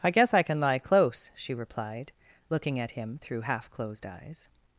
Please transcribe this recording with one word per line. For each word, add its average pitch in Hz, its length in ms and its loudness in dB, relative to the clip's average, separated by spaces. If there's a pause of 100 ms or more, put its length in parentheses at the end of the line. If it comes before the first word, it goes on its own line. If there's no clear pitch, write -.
"I 180 60 4
guess 226 240 4
I 196 80 6
can 156 180 0
lie 135 200 2
close," 180 560 4
she - 180 -8
replied, 117 580 -8 (380)
looking 139 300 -2
at 117 120 -4
him 113 260 -8
through 117 240 -6
half 113 280 -4
closed 110 360 -8
eyes. 101 420 -14 (300)